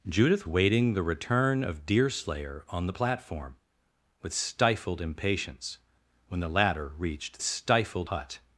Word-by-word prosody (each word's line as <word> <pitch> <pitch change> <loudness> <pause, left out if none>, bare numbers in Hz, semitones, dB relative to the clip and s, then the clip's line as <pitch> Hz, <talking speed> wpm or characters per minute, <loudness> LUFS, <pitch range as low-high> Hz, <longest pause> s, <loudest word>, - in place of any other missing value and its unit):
Judith 125 - +4
waiting 110 +7 +4
the 95 -2 0
return 125 +10 +1
of 75 - -6
Deerslayer 80 - 0
on 90 0 -4
the - - -2
platform, 95 - -4 0.6
with - - -8
stifled 100 -6 +1
impatience, 80 -5 -3 0.5
when 90 - -5
the 85 - -3
latter 80 -5 +2
reached 80 -3 -6
stifled 110 -7 +1
hut. 85 - -7
90 Hz, 125 wpm, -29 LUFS, 80-115 Hz, 0.6 s, Judith